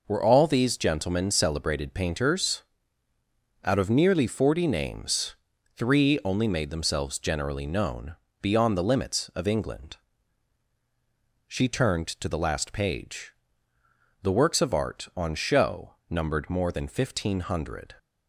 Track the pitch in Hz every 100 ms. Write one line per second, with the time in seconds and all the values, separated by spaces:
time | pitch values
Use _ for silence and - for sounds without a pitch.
0 | - 101 104 127 160 131 127 - 95 80
1 | 87 87 95 - 90 73 78 71 71 -
2 | 90 82 127 185 - - _ _ _ _
3 | _ _ _ _ _ _ 90 98 95 123
4 | 180 175 117 - 135 160 170 87 67 53
5 | - - - - _ _ _ - 117 143
6 | 139 147 98 95 113 85 73 82 80 73
7 | 71 - - 78 71 69 69 92 90 60
8 | 58 - _ _ 98 110 113 92 92 131
9 | 73 - - - 90 107 78 55 71 -
10 | _ _ _ _ _ _ _ _ _ _
11 | _ _ _ _ _ - 127 - 120 85
12 | 80 - 82 80 80 71 - - 101 64
13 | - - - _ _ _ _ _ _ _
14 | _ _ 98 95 160 - 147 85 64 -
15 | - - 82 78 - 139 101 87 - _
16 | _ 85 80 76 - 90 87 80 69 -
17 | 127 - 110 95 87 87 64 50 - -
18 | _ _